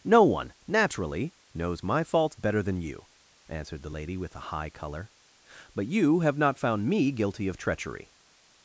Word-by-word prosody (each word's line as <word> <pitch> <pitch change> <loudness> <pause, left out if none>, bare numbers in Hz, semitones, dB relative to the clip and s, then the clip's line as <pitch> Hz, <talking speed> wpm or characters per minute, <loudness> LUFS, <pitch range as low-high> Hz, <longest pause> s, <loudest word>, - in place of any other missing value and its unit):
"No - - +10
one, - - +2
naturally, - - +1 0.2
knows 85 +1 -4
my 155 +2 +2
faults 160 -2 +2
better 105 -1 0
than 95 -3 -2
you," 75 -5 -10 0.4
answered 75 -3 -10
the 75 0 -10
lady 80 +4 -7
with 90 -3 -8
a - - -12
high 75 0 -5
colour. 75 +7 -11 0.6
"But 100 - -3
you 175 -5 +4
have 150 -3 +3
not 140 -3 +3
found 110 -5 0
me 140 - +3
guilty 100 -5 -2
of 90 - -7
treachery." - - -5
100 Hz, 175 wpm, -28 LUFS, -, 0.6 s, No